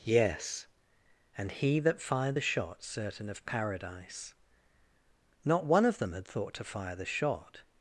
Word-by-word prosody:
"Yes; 110 -7 +3 0.7
and 100 -1 -4
he 140 +7 +3
that 165 +2 +4
fired 135 +1 0
the 145 - +1
shot - - 0
certain 105 -1 -6
of 100 - -12
Paradise." 95 -5 -5 1.1
Not 165 +2 +4
one 185 +10 +8
of 235 - +3
them 90 - -3
had 95 +1 -9
thought - - -5
to - - -7
fire 90 -2 -7
the 95 0 -8
shot. - - -2
110 Hz, 155 wpm, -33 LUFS, 95-145 Hz, 1.1 s, one